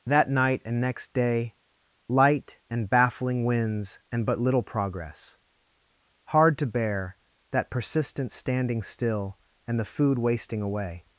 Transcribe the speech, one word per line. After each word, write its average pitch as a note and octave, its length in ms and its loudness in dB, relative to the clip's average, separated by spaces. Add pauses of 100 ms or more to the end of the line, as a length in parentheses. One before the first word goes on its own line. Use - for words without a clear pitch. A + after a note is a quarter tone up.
That D3 240 4
night C3 360 2
and A#2+ 160 -2
next B2+ 320 -4
day, A#2 420 0 (520)
light C3+ 520 2 (100)
and A#2 200 -2
baffling B2 560 2
winds A2+ 540 -2 (120)
and A#2 140 -2
but A2+ 140 0
little B2 240 2
progress. F#2 760 -6 (880)
Hard D#3 340 4
to D3+ 60 0
bear, G#2+ 520 -2 (340)
that B2 180 -2
persistent C3+ 640 -2
standing B2 520 -2
still, G#2 560 -4 (300)
and A#2 100 -2
the A2 60 0
food C#3 340 2
wasting A#2 440 0
away. G2+ 440 -4 (120)